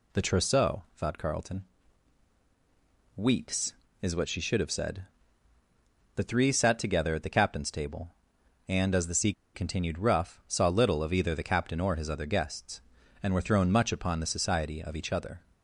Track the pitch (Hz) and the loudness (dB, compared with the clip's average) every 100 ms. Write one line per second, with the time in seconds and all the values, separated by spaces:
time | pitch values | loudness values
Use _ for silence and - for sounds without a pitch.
0 | _ - - 95 - 135 101 - - - | _ -2 2 2 4 2 2 -2 -10 -6
1 | 78 - 80 80 - 95 95 _ _ _ | -6 -2 -4 -4 -6 -8 -10 _ _ _
2 | _ _ _ _ _ _ _ _ _ _ | _ _ _ _ _ _ _ _ _ _
3 | _ - 113 107 - - - - _ _ | _ 0 2 2 0 -6 -6 -8 _ _
4 | 95 85 82 - - 110 78 - 78 82 | -2 0 -2 -4 -2 -2 0 -2 -4 -6
5 | 95 _ _ _ _ _ _ _ _ _ | -14 _ _ _ _ _ _ _ _ _
6 | _ - - 120 135 131 117 117 110 90 | _ -6 0 2 4 4 4 4 0 2
7 | 80 78 80 113 104 76 71 - 73 85 | 2 0 0 2 2 0 -8 -6 -6 -8
8 | 85 _ _ _ _ _ - 95 95 92 | -12 _ _ _ _ _ -2 0 2 2
9 | 85 87 107 92 _ - 90 95 85 80 | 0 0 0 -2 _ -8 -4 -2 -2 0
10 | 110 90 85 - _ - 90 92 120 78 | 2 2 0 -10 _ 2 4 4 4 2
11 | 78 92 85 78 - 90 - 82 95 80 | 2 2 2 -2 0 0 0 -2 -2 -2
12 | 78 76 76 98 73 - - - _ - | -4 -4 0 0 -2 -8 -14 -18 _ -20
13 | _ - 101 92 - 104 90 110 113 - | _ -6 0 0 2 2 4 4 2 -2
14 | 90 82 80 - - 87 78 78 - 80 | -2 -2 -4 -4 0 0 -2 -6 -8 -8
15 | - 90 - - _ _ | -4 -4 -4 -16 _ _